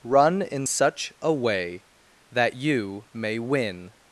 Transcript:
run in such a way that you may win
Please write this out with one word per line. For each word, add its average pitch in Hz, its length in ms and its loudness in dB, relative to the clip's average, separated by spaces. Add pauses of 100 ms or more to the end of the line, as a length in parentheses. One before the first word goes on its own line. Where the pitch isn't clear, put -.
run 143 380 4
in 139 240 -6
such - 480 0 (100)
a 160 120 2
way 95 500 -2 (480)
that 120 240 2
you 110 580 -2
may 113 260 -4
win 113 540 -4 (200)